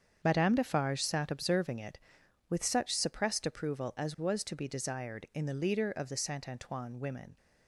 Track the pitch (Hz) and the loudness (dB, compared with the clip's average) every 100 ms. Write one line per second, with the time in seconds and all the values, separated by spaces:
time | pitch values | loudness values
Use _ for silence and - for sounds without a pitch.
0 | _ _ 165 160 175 247 247 151 135 135 | _ _ 4 6 6 6 4 2 2 0
1 | - 156 147 139 - 180 170 113 107 - | 2 0 0 -2 2 2 2 -4 -8 -12
2 | - - _ _ _ 175 - 247 - - | -20 -20 _ _ _ 0 2 2 2 0
3 | 160 - 214 - 156 - 151 135 127 - | -2 0 0 0 -4 -2 -4 -2 -4 -2
4 | 151 147 170 208 - 147 139 131 135 131 | -4 -2 0 0 -2 -4 -4 -4 -4 -4
5 | 123 110 - - 147 135 175 208 214 - | -6 -8 -8 -4 -2 0 2 2 0 -2
6 | 135 135 - - - 123 - 131 120 123 | -4 -4 -4 -4 -6 -10 -6 -6 -6 -4
7 | 139 123 101 - _ _ | -4 -4 -10 -18 _ _